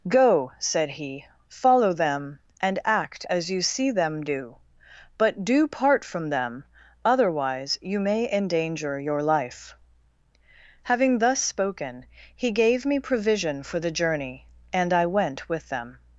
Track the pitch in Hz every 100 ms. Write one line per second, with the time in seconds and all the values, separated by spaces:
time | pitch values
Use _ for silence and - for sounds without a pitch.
0 | 180 247 254 170 127 - - 165 151 139
1 | 143 135 - _ _ - 254 254 208 170
2 | 156 143 143 143 _ _ 190 190 - 214
3 | 151 - - 180 170 185 175 - 269 208
4 | 160 156 147 139 120 - _ _ - -
5 | - - 220 - 190 269 311 - 269 269
6 | - 175 151 139 123 123 - - - _
7 | 220 254 208 151 135 131 139 - 180 202
8 | 196 214 233 202 196 170 160 160 151 139
9 | 143 147 151 156 123 - - - _ _
10 | _ _ _ _ _ - - _ - 247
11 | 262 247 233 262 - - 196 185 139 123
12 | - - - _ 247 214 226 247 277 285
13 | - 247 208 214 170 139 139 175 170 160
14 | 165 156 131 131 - - - 185 175 175
15 | 175 196 170 135 - 165 - 127 120 123
16 | _